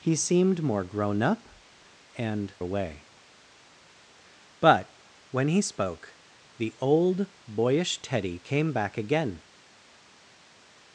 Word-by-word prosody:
He 165 Hz, -2 st, +2 dB
seemed 180 Hz, +2 st, +3 dB
more 105 Hz, -9 st, 0 dB
grown 105 Hz, +2 st, -2 dB
up, -, -, +1 dB, 0.7 s
and, 105 Hz, -4 st, -4 dB
away. 90 Hz, -5 st, -6 dB, 1.5 s
But, -, -, +6 dB, 0.3 s
when 135 Hz, +3 st, +1 dB
he 190 Hz, +5 st, +4 dB
spoke, 95 Hz, -, -4 dB, 0.4 s
the 110 Hz, -1 st, -4 dB
old, 180 Hz, +8 st, +3 dB, 0.2 s
boyish 125 Hz, +10 st, +1 dB
Teddy 100 Hz, -8 st, -3 dB
came 150 Hz, -, 0 dB
back 105 Hz, -6 st, -2 dB
again. 115 Hz, -, -1 dB
115 Hz, 100 wpm, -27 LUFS, 100-160 Hz, 1.5 s, But